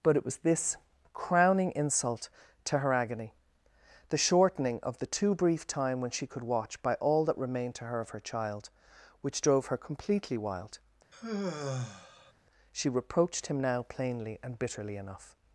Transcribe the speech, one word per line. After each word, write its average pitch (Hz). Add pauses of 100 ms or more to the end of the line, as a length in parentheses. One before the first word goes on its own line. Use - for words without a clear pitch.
But 151
it -
was 127
this - (360)
crowning 185
insult 139 (360)
to 143
her 135
agony, 117 (720)
the -
shortening 175
of 127
the -
too 202
brief 170
time 131
when 123
she -
could 120
watch 117
by 123
all 156
that 156
remained 123
to 117
her 120
of 113
her 107
child, 107 (520)
which -
drove 135
her 127
completely 175
wild. 101 (1900)
She -
reproached 135
him 143
now 127
plainly 120
and 123
bitterly 104
enough. 98 (200)